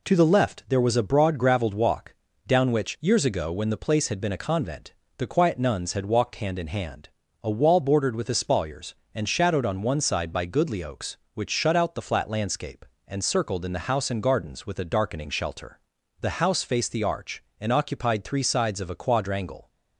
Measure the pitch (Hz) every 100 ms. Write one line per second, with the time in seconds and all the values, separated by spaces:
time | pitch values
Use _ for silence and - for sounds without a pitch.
0 | - 180 160 180 143 - - 131 123 117
1 | 95 143 156 147 127 127 117 101 113 78
2 | - _ _ _ - 127 131 113 98 -
3 | 165 226 139 92 80 90 110 107 - 156
4 | - 98 104 95 - 165 95 73 - _
5 | _ - 123 - 175 - 127 101 87 104
6 | 98 117 120 - 101 92 80 104 82 67
7 | - _ _ _ 110 107 151 180 135 147
8 | 135 113 113 117 - 123 80 67 - _
9 | _ 113 104 - 175 156 113 95 107 147
10 | - 90 85 87 87 117 160 101 76 67
11 | - - _ - 101 - 156 170 170 -
12 | - 107 - 110 98 - 71 - - _
13 | _ 98 - 190 - 92 90 87 - 135
14 | - 117 117 127 78 65 - 98 87 110
15 | 107 80 76 - 78 - 64 - _ _
16 | _ _ 110 - 175 180 - 120 - 117
17 | 101 82 - - _ _ 107 127 - 143
18 | 120 110 - 139 131 131 113 98 90 90
19 | - 117 98 98 90 65 _ _ _